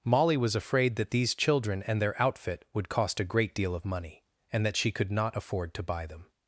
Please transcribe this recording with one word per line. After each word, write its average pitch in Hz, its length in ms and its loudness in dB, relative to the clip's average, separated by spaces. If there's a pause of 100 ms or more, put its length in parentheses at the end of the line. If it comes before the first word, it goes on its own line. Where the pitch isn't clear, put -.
Molly 151 320 4
was 117 200 2
afraid 127 400 2
that 107 160 -2
these 123 240 2
children 107 480 2
and 107 180 0
their 104 180 0
outfit 120 540 -2
would 104 160 -2
cost - 300 0
a 101 60 -2
great 110 280 0
deal 92 220 -2
of 85 100 -8
money, 90 380 -6 (280)
and 110 140 0
that 104 120 0
she 113 140 0
could 98 200 -2
not 107 260 0
afford 90 400 -4
to - 80 -6
buy 85 240 -4
them. 80 220 -16 (180)